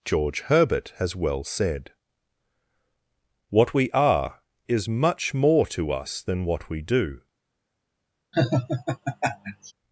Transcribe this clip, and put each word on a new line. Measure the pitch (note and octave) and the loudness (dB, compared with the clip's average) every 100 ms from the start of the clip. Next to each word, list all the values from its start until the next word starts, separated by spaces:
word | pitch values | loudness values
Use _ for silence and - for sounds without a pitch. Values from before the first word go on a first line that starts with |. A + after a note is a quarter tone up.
George | - E2 D2 - | 0 0 0 -4
Herbert | - D#3 D3 C#2+ - - | 2 4 4 0 -4 -6
has | F2+ | -6
well | F#2 D#2 C#2 | -2 -2 -2
said: | C#2+ - G2 C#2 - _ _ _ _ _ _ _ _ _ _ _ _ _ _ _ _ | -6 -2 -2 -2 -10 _ _ _ _ _ _ _ _ _ _ _ _ _ _ _ _
"What | G#2 A#2+ | 2 4
we | C#3+ C3 | 2 2
are | C3+ C#3+ D#2+ C2 - _ _ - | 2 4 2 0 -10 _ _ -2
is | A#2 G2+ | -2 0
much | A2+ D#3 - - | 0 0 0 -6
more | C3+ C#3+ D#3+ A2 | 2 4 4 2
to | - D#2 | -2 -4
us | C2+ C#2 - | -4 -6 -10
than | - F2+ F2 | -4 -2 -2
what | E2 - | -4 -4
we | D#2+ | -8
do." | D#2 B2 E2+ C2+ _ _ _ _ _ _ _ _ _ _ _ - - B2+ - D4+ - - - - B2+ G#2 G2+ - - _ _ | 0 0 0 -6 _ _ _ _ _ _ _ _ _ _ _ -2 0 0 -2 -6 -6 -8 -8 -4 -6 -6 -16 -18 -20 _ _